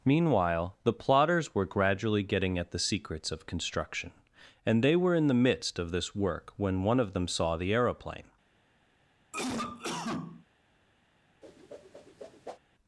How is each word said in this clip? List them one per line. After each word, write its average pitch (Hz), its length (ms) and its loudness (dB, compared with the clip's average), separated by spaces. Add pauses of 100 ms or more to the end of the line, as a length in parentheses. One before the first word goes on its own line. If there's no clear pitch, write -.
Meanwhile 95 800 2
the 117 100 2
plotters 151 600 2
were 98 120 2
gradually 101 580 0
getting 92 340 0
at 87 140 -4
the 90 80 -6
secrets - 520 -4
of 80 140 -10
construction, - 680 -6 (520)
and 113 180 2
they 143 120 4
were 180 180 2
in 160 140 4
the 135 80 4
midst 123 420 2
of 85 140 -4
this 87 240 -4
work 95 420 -2
when 95 240 0
one 110 180 2
of 101 140 -2
them 90 140 -2
saw 82 280 -2
the 90 160 -4
aeroplane. 104 600 -4 (4000)